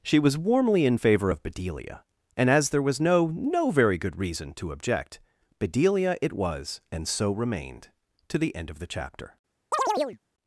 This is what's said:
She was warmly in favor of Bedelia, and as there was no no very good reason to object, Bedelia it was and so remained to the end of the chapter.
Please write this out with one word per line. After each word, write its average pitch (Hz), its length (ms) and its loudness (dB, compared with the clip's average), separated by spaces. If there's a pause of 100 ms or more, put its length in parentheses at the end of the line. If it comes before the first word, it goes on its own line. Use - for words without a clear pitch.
She 151 160 4
was 143 180 4
warmly 214 480 4
in 123 120 4
favor 104 340 4
of 85 120 -2
Bedelia, 87 600 -10 (320)
and 127 140 2
as 143 200 4
there 143 140 0
was 139 180 -2
no 170 260 4
no 285 440 -2
very 113 260 4
good 82 200 -6
reason 82 360 -6
to 87 180 -8
object, 76 480 -6 (400)
Bedelia 180 600 0
it - 120 -4
was 80 480 -6 (100)
and 82 160 -6
so 104 240 -2
remained 92 580 -6 (400)
to - 80 -4
the 156 180 -2
end 82 140 -8
of 73 100 -14
the 87 80 -10
chapter. - 500 -12 (1080)